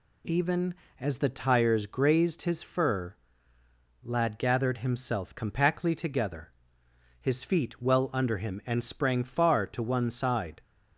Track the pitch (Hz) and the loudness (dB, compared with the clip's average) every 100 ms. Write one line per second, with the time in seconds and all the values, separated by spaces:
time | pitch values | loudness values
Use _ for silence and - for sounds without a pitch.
0 | _ _ - 170 175 180 180 175 - _ | _ _ -2 0 2 0 -2 -6 -18 _
1 | 135 131 135 - 131 123 117 110 104 - | -4 0 -2 0 2 4 4 2 0 0
2 | 143 160 170 - 175 165 - - 151 98 | 4 4 2 0 -4 -4 -6 0 0 0
3 | 87 - _ _ _ _ _ _ _ _ | -4 -14 _ _ _ _ _ _ _ _
4 | 120 120 117 107 127 127 131 127 127 123 | -6 -2 -2 -2 0 2 0 -2 -2 -2
5 | - 107 92 - 110 120 143 - 170 160 | -2 -4 -4 -6 -6 2 2 2 -4 -2
6 | 156 131 104 78 - _ _ _ _ _ | -2 -2 -2 -6 -16 _ _ _ _ _
7 | _ _ - 127 - 185 117 - 123 131 | _ _ -2 -2 0 0 0 -4 2 2
8 | 131 131 131 101 95 98 - 120 - - | 2 0 0 0 -2 -6 -2 -2 -2 -2
9 | 135 123 123 - 170 127 98 - 113 127 | 0 0 -2 2 4 4 0 -4 -2 0
10 | 120 - 127 120 87 - _ _ _ | 0 0 0 0 -4 -12 _ _ _